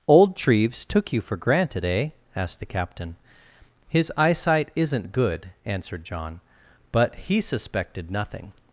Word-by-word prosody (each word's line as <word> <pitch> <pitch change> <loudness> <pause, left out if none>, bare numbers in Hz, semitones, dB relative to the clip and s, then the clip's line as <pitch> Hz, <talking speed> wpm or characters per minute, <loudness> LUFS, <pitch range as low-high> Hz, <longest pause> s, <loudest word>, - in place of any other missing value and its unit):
"Old 185 +6 +9
Treves 115 - +2
took 205 -5 +1
you 115 - +1
for 90 - -6
granted, 130 - +1
eh?" 105 +12 0 0.3
asked 90 -3 -4
the - - -9
Captain. 90 -2 -6 0.7
"His 165 +1 +2
eyesight 155 -1 +3
isn't 140 - -1
good," 105 -5 -1
answered 90 -4 -6
John, 80 -1 -9 0.5
"but 120 +1 +3
he 200 +4 0
suspected 95 - -3
nothing." 100 0 -6
115 Hz, 135 wpm, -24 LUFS, -, 0.7 s, Old